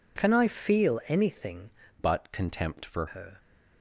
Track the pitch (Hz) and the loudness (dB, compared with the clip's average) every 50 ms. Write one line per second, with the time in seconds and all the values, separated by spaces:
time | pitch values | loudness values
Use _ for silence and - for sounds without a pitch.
0 | _ _ _ - - 202 226 240 240 220 - - - - 208 214 208 156 117 113 | _ _ _ 0 2 4 4 4 4 2 0 -4 0 2 2 4 4 2 2 0
1 | - - 147 185 214 185 - - - 101 87 90 95 110 _ - - - _ _ | -2 -2 0 2 2 0 -2 -6 -12 -10 -10 -12 -16 -20 _ -20 -20 -20 _ _
2 | - 82 85 - - - - - 92 85 - - 87 80 78 - - - - 87 | 0 0 0 0 -4 -10 -6 -4 -4 -4 -2 -4 -4 -4 -4 -8 -16 -8 -6 -6
3 | 80 78 - 92 92 - - - _ _ _ _ _ _ _ _ | -6 -6 -8 -16 -16 -16 -20 -20 _ _ _ _ _ _ _ _